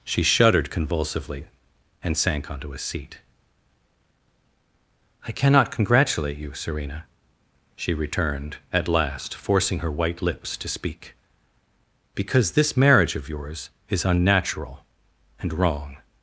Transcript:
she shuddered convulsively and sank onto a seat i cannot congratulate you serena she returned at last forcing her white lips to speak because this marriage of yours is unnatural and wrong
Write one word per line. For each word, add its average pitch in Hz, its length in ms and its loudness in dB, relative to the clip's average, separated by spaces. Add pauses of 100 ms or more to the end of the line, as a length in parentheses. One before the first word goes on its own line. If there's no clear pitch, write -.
she - 200 0
shuddered 90 460 4
convulsively 76 760 -2 (580)
and 82 140 -2
sank 73 320 -2
onto 73 240 -8
a 69 60 -12
seat - 400 -10 (2000)
i - 40 -6
cannot 139 400 4
congratulate 101 680 2
you 73 160 -8
serena 76 520 -6 (720)
she - 180 -4
returned 73 640 -4 (160)
at 85 140 0
last 78 480 -2
forcing 95 440 0
her 78 140 -4
white 82 300 -2
lips 85 360 -4
to - 100 -10
speak - 480 -8 (1000)
because - 380 0
this - 240 2
marriage 127 380 6
of 69 140 -6
yours 73 400 -8 (200)
is 92 160 0
unnatural 90 800 2 (540)
and 80 140 -4
wrong 71 440 0 (260)